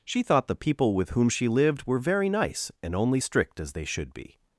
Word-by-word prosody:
She 250 -1 -1
thought 140 - +3
the - - -2
people 135 -9 0
with 95 0 -1
whom 120 0 +3
she 120 +1 0
lived 140 +5 +2
were 130 +1 0
very 195 +8 +1
nice 215 +2 -1
and 85 0 -6
only 125 +6 +2
strict 130 - -1
as 75 -3 -9
they 80 - -8
should - - -5
be. - - -17
130 Hz, 235 wpm, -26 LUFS, 110-155 Hz, -, thought